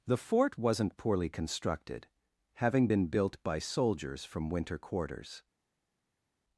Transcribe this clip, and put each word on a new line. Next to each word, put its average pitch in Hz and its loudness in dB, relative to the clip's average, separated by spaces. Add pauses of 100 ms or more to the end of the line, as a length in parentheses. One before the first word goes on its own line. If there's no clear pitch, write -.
The 123 4
fort 254 2
wasn't 110 2
poorly 92 0
constructed, - -4 (460)
having 123 4
been 101 4
built 98 0
by 80 -2
soldiers 78 -2
from 80 -6
winter 82 -2
quarters. - -8 (1160)